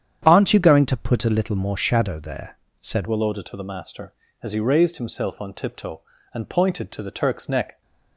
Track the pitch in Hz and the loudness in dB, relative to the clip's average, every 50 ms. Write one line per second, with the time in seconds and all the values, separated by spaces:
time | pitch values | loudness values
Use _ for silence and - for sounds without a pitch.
0 | _ _ _ _ - 160 165 196 202 - - 208 - 170 147 143 143 - 131 - | _ _ _ _ 4 6 6 6 6 6 4 6 6 6 6 6 4 2 0 -2
1 | - - 123 113 - 113 110 107 107 - 104 95 95 98 98 95 - - 123 117 | 0 0 0 2 2 0 0 0 0 -2 -2 -2 -2 -2 -2 -2 -2 0 0 0
2 | 110 98 82 78 76 78 71 - - - - _ _ _ _ _ - - - 104 | 0 0 -4 -8 -8 -10 -10 -10 -12 -14 -18 _ _ _ _ _ -8 -2 -2 -2
3 | 92 98 110 107 110 107 104 101 92 - - 98 95 98 98 92 85 - - - | -2 -2 -2 -2 0 -2 -2 -4 -8 -10 -10 -10 -8 -8 -8 -10 -10 -12 -14 -14
4 | 101 95 _ _ _ _ _ _ - 110 101 107 107 123 143 160 170 165 - - | -16 -16 _ _ _ _ _ _ -8 -4 -4 -2 0 2 4 4 4 2 0 -4
5 | 123 107 - - 117 98 - _ 104 98 95 - - 120 - - - 92 80 - | -6 -6 -4 -4 -4 -4 -4 _ -10 -10 -8 -8 -8 -8 -8 -8 -10 -10 -10 -10
6 | _ _ _ _ _ _ - 120 107 _ - 175 185 190 180 - 107 - - - | _ _ _ _ _ _ -8 -8 -8 _ 0 0 0 0 0 -4 -8 -8 -8 -10
7 | 104 101 _ - - 135 120 - - - 135 127 - - _ _ _ _ _ _ | -10 -10 _ -2 -2 -2 -2 -4 -6 -4 -4 -4 -4 -6 _ _ _ _ _ _
8 | _ _ _ | _ _ _